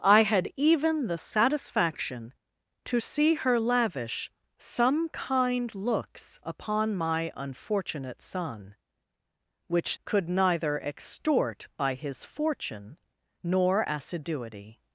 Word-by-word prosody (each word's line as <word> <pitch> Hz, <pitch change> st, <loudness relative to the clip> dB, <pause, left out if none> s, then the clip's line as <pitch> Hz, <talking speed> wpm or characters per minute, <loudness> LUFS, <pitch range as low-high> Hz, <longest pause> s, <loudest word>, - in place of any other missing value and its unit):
I 210 Hz, +3 st, +9 dB
had 200 Hz, -4 st, +2 dB
even 315 Hz, 0 st, +4 dB
the 170 Hz, -6 st, -2 dB
satisfaction 165 Hz, -, 0 dB, 0.5 s
to 245 Hz, -, +2 dB
see 300 Hz, +7 st, +3 dB
her 250 Hz, -5 st, +2 dB
lavish 225 Hz, -, 0 dB, 0.3 s
some 290 Hz, +7 st, +2 dB
kind 250 Hz, -4 st, 0 dB
looks 210 Hz, +5 st, -3 dB
upon 215 Hz, 0 st, -2 dB
my 165 Hz, -1 st, -1 dB
unfortunate 140 Hz, -, -4 dB
son, 115 Hz, -, -6 dB, 0.9 s
which 175 Hz, 0 st, +2 dB
could 195 Hz, -5 st, 0 dB
neither 175 Hz, -5 st, +2 dB
extort 255 Hz, -, -1 dB
by 135 Hz, -2 st, +1 dB
his 135 Hz, -1 st, -5 dB
fortune 160 Hz, -, -4 dB, 0.4 s
nor 185 Hz, +4 st, +3 dB
assiduity. 135 Hz, -, -5 dB
185 Hz, 100 wpm, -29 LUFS, 145-245 Hz, 0.9 s, I